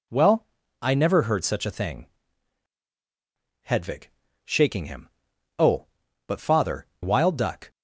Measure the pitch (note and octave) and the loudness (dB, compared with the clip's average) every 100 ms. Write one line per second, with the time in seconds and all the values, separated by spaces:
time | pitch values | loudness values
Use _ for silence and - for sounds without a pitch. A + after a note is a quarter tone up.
0 | _ B2 E3 A3+ _ _ _ _ B2+ C3+ | _ 2 4 4 _ _ _ _ -2 2
1 | D#3+ F3+ A2 G#2 - G#2+ G#2+ - F#2+ A#1+ | 4 2 2 -2 -2 -4 -4 -4 -6 -6
2 | - _ _ _ _ _ _ _ _ _ | -16 _ _ _ _ _ _ _ _ _
3 | _ _ _ _ _ _ - A#2 E2+ C#2 | _ _ _ _ _ _ -4 -4 -2 -12
4 | - _ _ _ - - D3 G2 D2 C2 | -14 _ _ _ -6 0 0 0 -8 -12
5 | - _ _ _ _ - D3+ D#2 _ _ | -16 _ _ _ _ 2 2 2 _ _
6 | _ _ - G2+ - D#3 G2 C#2 - _ | _ _ -8 -8 0 0 0 -6 -10 _
7 | F2+ A2 E3+ C#3 G2+ - - _ | -2 2 2 0 -4 -6 -18 _